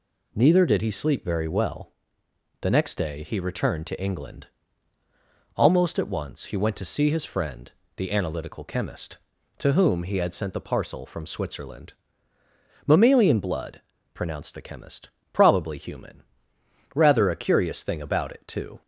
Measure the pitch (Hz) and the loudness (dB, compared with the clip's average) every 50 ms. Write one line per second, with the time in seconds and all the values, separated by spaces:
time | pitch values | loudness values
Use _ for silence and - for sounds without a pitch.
0 | _ _ _ _ _ _ _ 98 120 147 165 190 185 139 107 92 98 110 101 - | _ _ _ _ _ _ _ 4 4 6 6 6 4 4 2 2 2 -2 -2 -2
1 | - 156 143 - _ 90 85 82 80 80 82 98 113 85 69 - - _ _ _ | 0 0 -2 0 _ -2 -2 -2 -2 0 0 0 0 -2 -4 -8 -14 _ _ _
2 | _ _ _ _ _ _ _ _ _ _ _ _ - 95 104 143 156 - - - | _ _ _ _ _ _ _ _ _ _ _ _ -2 2 2 2 0 0 -4 -4
3 | 85 76 73 73 78 - 113 95 87 92 - - - 127 98 82 80 - - - | -4 -4 -4 -8 -8 -6 -4 -4 -4 -4 -4 -2 -2 -2 -2 -2 -4 -6 -6 -4
4 | 92 98 92 76 69 57 52 55 - _ _ _ _ _ _ _ _ _ _ _ | -4 -4 -4 -4 -8 -10 -12 -16 -18 _ _ _ _ _ _ _ _ _ _ _
5 | _ _ _ _ _ _ _ _ _ _ _ - 117 160 185 180 180 165 - - | _ _ _ _ _ _ _ _ _ _ _ 4 4 4 6 4 2 2 0 -4
6 | - - 98 80 73 69 - - - - - 95 98 110 110 - - - - - | -4 -2 -4 -4 -4 -6 -10 -12 -10 -6 -2 0 0 0 -2 -2 -6 -6 0 0
7 | 147 151 151 160 - - - 98 80 73 64 58 62 - _ _ _ _ _ - | 2 2 2 -2 -4 -4 -2 -2 -2 -2 -6 -10 -16 -18 _ _ _ _ _ -6
8 | 92 80 98 104 92 80 78 82 73 73 - - - - - 127 110 76 65 - | -4 -2 0 0 0 0 -4 -4 -6 -6 -10 -12 -14 -6 -4 -4 -4 -4 -8 -12
9 | - - - _ _ _ _ _ _ _ _ _ - 139 139 175 190 135 92 87 | -14 -14 -16 _ _ _ _ _ _ _ _ _ 0 2 2 4 4 4 2 0
10 | 87 90 101 92 87 90 - - 107 95 - 101 - - 127 113 92 - - 65 | -2 -2 -2 -2 -2 -2 -2 -4 -6 -4 -4 -6 -4 -2 -2 -2 -2 -4 -8 -12
11 | 65 - - - 78 - - - 98 82 - - 73 65 60 64 76 - _ _ | -12 -10 -10 -10 -8 -8 -6 -6 -6 -6 -6 -10 -10 -10 -12 -14 -16 -18 _ _
12 | _ _ _ _ _ _ _ _ _ _ _ _ _ _ _ _ _ - 147 180 | _ _ _ _ _ _ _ _ _ _ _ _ _ _ _ _ _ 4 6 8
13 | 220 254 277 254 214 175 123 104 90 92 85 65 57 50 - - _ _ _ _ | 8 6 8 6 6 6 4 4 2 -2 -4 -4 -4 -8 -14 -18 _ _ _ _
14 | _ _ _ - 90 85 78 73 71 - - 78 - - 76 64 - - - - | _ _ _ -6 -4 -4 -4 -6 -8 -10 -12 -12 -12 -12 -14 -14 -12 -14 -14 -14
15 | - - _ _ _ _ _ - 202 175 110 92 80 80 76 73 - - 76 65 | -14 -18 _ _ _ _ _ 6 6 6 6 4 0 -4 -8 -8 -8 -10 -10 -10
16 | 52 - - - - _ _ _ _ _ _ _ _ _ _ _ _ _ - 143 | -14 -18 -20 -20 -20 _ _ _ _ _ _ _ _ _ _ _ _ _ 0 4
17 | 156 151 139 120 104 90 85 - - - 180 120 92 82 73 - - - 90 78 | 4 6 6 6 4 4 2 0 0 2 4 4 2 0 -2 -4 -4 -4 -4 -4
18 | 73 73 98 85 71 69 - - _ - - - 69 50 - - _ | -2 -2 -2 -2 -2 -4 -10 -14 _ -8 -8 -6 -6 -6 -12 -16 _